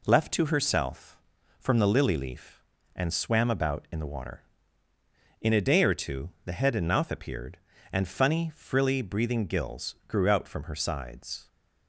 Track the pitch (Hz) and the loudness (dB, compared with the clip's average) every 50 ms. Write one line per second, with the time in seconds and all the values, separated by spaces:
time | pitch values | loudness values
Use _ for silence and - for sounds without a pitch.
0 | - - 113 151 151 - - - 160 143 156 147 - - - 85 67 65 73 - | 4 6 4 4 4 0 0 0 0 2 2 0 0 0 0 0 0 -2 -6 -10
1 | - - - _ _ _ _ _ _ _ _ _ _ - 123 117 104 101 107 131 | -20 -20 -20 _ _ _ _ _ _ _ _ _ _ 2 4 4 4 4 4 4
2 | 147 113 85 71 67 64 64 - - - - _ _ _ _ _ _ _ _ - | 4 2 0 0 -2 -6 -8 -12 -16 -20 -20 _ _ _ _ _ _ _ _ -4
3 | 87 85 - - - - 113 113 120 120 113 82 85 76 73 73 - _ - 80 | -4 -4 -2 -4 -2 0 2 2 2 2 0 0 0 -2 -2 -4 -6 _ -8 -6
4 | 78 71 73 67 64 62 - - _ _ _ _ _ _ _ _ _ _ _ _ | -6 -6 -8 -8 -8 -10 -12 -14 _ _ _ _ _ _ _ _ _ _ _ _
5 | _ _ _ _ _ _ _ _ - 113 110 107 92 127 151 190 175 107 90 - | _ _ _ _ _ _ _ _ 2 4 4 4 4 4 4 4 4 4 2 0
6 | - - 69 67 67 87 - _ _ - 90 95 127 139 131 104 85 82 90 131 | -2 -6 -6 -6 -6 -8 -12 _ _ -10 -4 0 0 0 2 0 0 2 2 0
7 | 165 - - - - - 64 58 60 65 87 _ _ _ _ - - - - 95 | 0 -2 -6 -8 -6 -8 -8 -8 -8 -12 -14 _ _ _ _ -20 -16 -4 -2 -2
8 | 95 - - - 131 143 160 165 170 160 - - - - - 135 135 135 135 135 | -2 -2 0 0 2 2 2 0 -2 -6 -8 -12 -10 -2 0 2 2 2 0 0
9 | 117 90 101 104 117 107 120 117 107 87 95 85 67 57 58 - - - - _ | -2 -2 -2 -2 0 0 0 -2 -2 0 -2 -2 -2 -4 -8 -10 -10 -12 -12 _
10 | _ - - 104 90 98 104 90 - - - 78 71 - 76 - - - 78 69 | _ -2 0 2 4 4 4 2 0 -4 -8 -8 -6 -6 -6 -6 -4 -4 -4 -4
11 | 65 60 58 60 - - - - - _ _ _ _ _ _ _ _ | -6 -10 -14 -16 -14 -14 -14 -14 -14 _ _ _ _ _ _ _ _